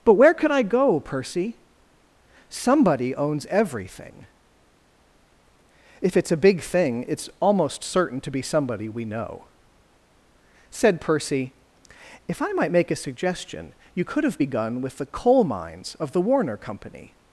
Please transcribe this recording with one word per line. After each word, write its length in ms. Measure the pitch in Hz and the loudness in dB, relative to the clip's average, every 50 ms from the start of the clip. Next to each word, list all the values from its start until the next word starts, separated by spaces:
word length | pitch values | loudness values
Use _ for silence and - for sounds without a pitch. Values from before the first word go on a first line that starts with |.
| _ | _
"But 100 | 240 214 | 6 8
where 200 | 190 269 320 339 | 8 8 6 6
could 180 | - 311 302 | 4 0 2
I 120 | 285 277 240 | 2 2 2
go, 360 | 180 226 247 277 269 180 143 | 2 2 2 4 4 2 0
Percy? 580 | - - - 131 131 - - 180 180 233 226 _ _ _ _ _ _ _ _ _ _ _ _ _ _ _ _ - _ _ | -2 -4 -8 -6 -6 -4 -4 -4 -4 -4 -6 _ _ _ _ _ _ _ _ _ _ _ _ _ _ _ _ -20 _ _
Somebody 640 | - - - 240 269 320 262 185 147 120 123 127 131 | -14 -4 2 2 4 6 6 4 4 2 0 -4 -2
owns 300 | - 143 147 151 147 - | -2 -2 -2 -2 -4 -4
everything. 800 | - 170 202 226 180 131 107 90 - - - - - - - - - _ _ _ _ _ _ _ _ _ _ _ _ _ _ _ _ _ _ _ _ _ _ _ _ _ _ _ _ _ _ _ - - - | 0 0 0 0 0 -4 -10 -10 -10 -14 -18 -20 -20 -20 -20 -20 -20 _ _ _ _ _ _ _ _ _ _ _ _ _ _ _ _ _ _ _ _ _ _ _ _ _ _ _ _ _ _ _ -20 -12 -4
If 160 | - 185 - | -4 0 0
it's 140 | 185 - - | 0 0 2
a 60 | 175 | 0
big 240 | 151 156 196 202 156 | 6 6 4 4 4
thing, 440 | - - - - 165 135 117 120 127 | -4 -2 0 2 2 2 0 -4 -4
it's 220 | - 156 - - - _ _ | -6 -6 -8 -8 -16 _ _
almost 440 | - 123 - 190 160 147 - - - | 2 2 2 2 0 -2 -2 -8 -12
certain 360 | - - 185 175 - 123 135 | -2 0 0 0 0 -4 -8
to 100 | - 151 | -8 -6
be 100 | 131 135 | -8 -8
somebody 480 | 123 - - 156 143 123 117 95 107 110 | -6 -2 -2 0 0 0 -6 -6 -8 -8
we 160 | 110 120 117 | -8 -8 -8
know." 420 | 110 104 117 104 85 - - - _ _ _ _ _ _ _ _ _ _ _ _ _ _ _ _ _ _ _ _ _ _ _ _ _ | -6 -6 -8 -8 -8 -12 -16 -18 _ _ _ _ _ _ _ _ _ _ _ _ _ _ _ _ _ _ _ _ _ _ _ _ _
Said 300 | - - - 220 180 156 | -4 2 4 4 4 2
Percy, 540 | - - 160 151 - - 151 135 131 131 _ _ _ _ _ _ _ _ - - - - - - _ | 0 0 0 0 0 -2 -2 -4 -4 -6 _ _ _ _ _ _ _ _ -20 -20 -20 -20 -20 -16 _
"If 140 | - 170 - | -10 -6 -4
I 100 | 285 403 403 | -4 -4 -2
might 180 | 349 185 160 | -2 -2 2
make 200 | 170 175 160 - | 2 2 2 2
a 40 | 160 | -4
suggestion, 800 | - - 151 127 - - 180 180 - - - - 78 82 80 - _ _ - _ | -6 -6 -12 -8 -4 -4 -4 -4 -6 -12 -14 -12 -14 -14 -14 -18 _ _ -10 _
you 100 | 185 175 | -6 -6
could 200 | - - 294 302 | -2 -2 -2 -2
have 160 | 269 170 | -2 -2
begun 440 | - 147 139 131 113 110 113 120 127 | -2 -4 -2 -2 -4 -4 -2 -4 -6
with 160 | 131 131 - | -6 -8 -8
the 80 | - 143 | -10 -12
coal 400 | - - - - 247 254 269 220 | -10 -10 -2 2 4 4 4 4
mines 500 | 147 110 90 82 82 82 90 92 - - | 2 -2 -6 -8 -10 -14 -14 -16 -16 -10
of 180 | - - 135 | -8 -10 -2
the 80 | - 180 | 0 0
Warner 360 | 180 220 269 277 214 131 104 | 2 2 0 0 0 -2 -6
Company." 600 | - - - 104 101 - - - 73 - - _ _ _ _ | -8 -10 -12 -12 -12 -14 -18 -18 -18 -20 -20 _ _ _ _